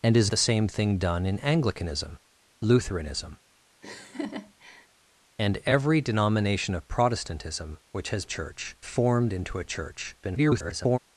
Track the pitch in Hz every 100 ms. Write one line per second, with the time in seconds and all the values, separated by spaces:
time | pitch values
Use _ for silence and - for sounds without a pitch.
0 | 120 113 101 107 - 110 107 - 104 98
1 | 90 85 95 98 135 165 117 - 82 73
2 | 78 78 _ _ _ _ 110 123 - 92
3 | 78 - - - _ _ _ _ - -
4 | - - 294 - - _ - - _ _
5 | _ _ _ - 104 98 - 139 143 160
6 | 139 110 107 107 101 101 - 92 - -
7 | 120 117 - 82 85 - 80 80 _ 98
8 | - 104 - - - - - - - -
9 | 123 120 120 92 92 95 87 - 80 -
10 | - - 101 92 151 120 - 95 120 127
11 | _